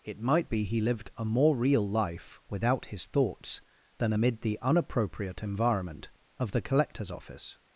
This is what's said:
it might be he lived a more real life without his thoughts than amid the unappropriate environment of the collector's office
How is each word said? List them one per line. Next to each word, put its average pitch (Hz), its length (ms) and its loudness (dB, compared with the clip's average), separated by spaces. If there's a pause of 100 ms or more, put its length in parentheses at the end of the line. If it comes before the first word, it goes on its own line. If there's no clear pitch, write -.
it 101 160 -8
might 143 300 2
be 110 140 2
he 107 180 0
lived 113 380 -2
a 113 80 -4
more 127 320 4
real 120 300 2
life 98 520 -2 (100)
without 117 360 0
his - 200 -6
thoughts - 560 0 (360)
than 110 160 2
amid 113 320 2
the 107 180 0
unappropriate 120 800 0
environment 98 680 -2 (280)
of 101 120 -2
the 113 100 2
collector's 135 500 0
office - 460 -10 (180)